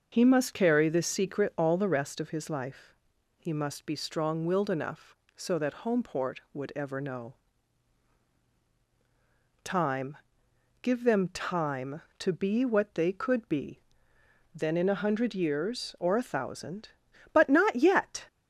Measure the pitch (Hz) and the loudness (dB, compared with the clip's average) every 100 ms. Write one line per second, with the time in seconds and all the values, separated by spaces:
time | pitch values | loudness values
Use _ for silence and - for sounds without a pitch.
0 | _ 233 247 254 - - 185 151 160 170 | _ 4 6 6 2 4 6 6 6 2
1 | 160 - 185 - 202 - 160 175 202 139 | 0 -2 -2 0 0 2 2 2 2 0
2 | 143 - 156 156 151 147 127 - - _ | -2 -8 -6 -6 -6 -6 -6 -12 -20 _
3 | _ _ _ _ 175 151 143 - - 147 | _ _ _ _ -6 -4 -4 -6 -8 -8
4 | - 170 156 160 165 190 208 165 131 156 | -6 -4 -2 -2 0 0 0 -2 -4 -10
5 | - _ _ - - 170 147 - 226 240 | -18 _ _ -14 -4 -2 -2 -4 -2 -2
6 | 226 139 131 - _ 151 135 139 143 135 | -2 -2 -4 -6 _ -10 -8 -8 -6 -6
7 | 143 127 117 - _ _ _ _ _ _ | -6 -8 -12 -18 _ _ _ _ _ _
8 | _ _ _ _ _ _ _ _ _ _ | _ _ _ _ _ _ _ _ _ _
9 | _ _ _ _ _ _ - 185 151 131 | _ _ _ _ _ _ -6 -2 0 -2
10 | 135 147 _ _ _ _ _ _ 247 247 | -6 -12 _ _ _ _ _ _ -2 0
11 | 240 208 180 - - 175 151 135 131 156 | 2 2 0 -4 -4 -2 -2 -4 -6 -10
12 | _ _ - 170 196 220 262 208 208 - | _ _ -4 -2 0 0 2 2 0 0
13 | 165 196 - 254 - 147 - - _ _ | 0 0 -2 -2 0 -4 -4 -14 _ _
14 | _ _ _ _ _ 156 156 170 190 196 | _ _ _ _ _ -6 -2 2 2 0
15 | 214 214 240 185 160 143 180 247 - - | 0 0 -2 0 -2 -2 -4 -6 -10 -4
16 | 175 214 247 139 123 - 123 196 - _ | 0 0 -2 -6 -6 -10 -12 -12 -14 _
17 | _ _ - 311 302 294 415 262 330 381 | _ _ -8 -2 4 4 4 4 4 4
18 | - - - _ | 0 -14 -16 _